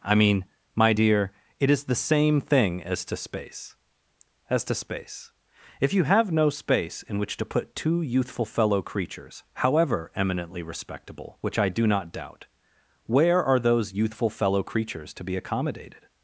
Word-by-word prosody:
'I 105 Hz, -, +2 dB
mean, 105 Hz, -3 st, +5 dB, 0.3 s
my 110 Hz, 0 st, +6 dB
dear, 105 Hz, -2 st, +3 dB, 0.3 s
it 140 Hz, 0 st, +3 dB
is 145 Hz, -1 st, +3 dB
the 125 Hz, -, 0 dB
same 150 Hz, +2 st, +3 dB
thing 100 Hz, -, +2 dB
as 90 Hz, +2 st, -4 dB
to -, -, -5 dB
space. -, -, -10 dB, 0.7 s
As -, -, +1 dB
to -, -, -2 dB
space. -, -, -8 dB, 0.5 s
If 140 Hz, -, +2 dB
you 190 Hz, -3 st, +4 dB
have 200 Hz, +5 st, +4 dB
no 155 Hz, -2 st, +4 dB
space 120 Hz, -, -1 dB
in 100 Hz, -2 st, -5 dB
which 105 Hz, -1 st, -3 dB
to -, -, -3 dB
put -, -, -4 dB
two 170 Hz, +2 st, 0 dB
youthful 125 Hz, -5 st, -1 dB
fellow 105 Hz, -3 st, +2 dB
creatures, 95 Hz, -, -7 dB
however 130 Hz, -, +1 dB
eminently 90 Hz, -2 st, -3 dB
respectable, 80 Hz, 0 st, -11 dB
which -, -, -2 dB
I 100 Hz, -2 st, +3 dB
do 115 Hz, +5 st, 0 dB
not 100 Hz, -6 st, 0 dB
doubt, -, -, -11 dB, 0.6 s
where 170 Hz, +9 st, +4 dB
are 130 Hz, -1 st, +4 dB
those 120 Hz, -4 st, +1 dB
youthful 110 Hz, +3 st, -1 dB
fellow 100 Hz, -2 st, 0 dB
creatures 95 Hz, -8 st, -5 dB
to -, -, -11 dB
be 95 Hz, +1 st, -4 dB
accommodated? -, -, -6 dB
110 Hz, 165 wpm, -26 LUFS, 95-140 Hz, 0.7 s, my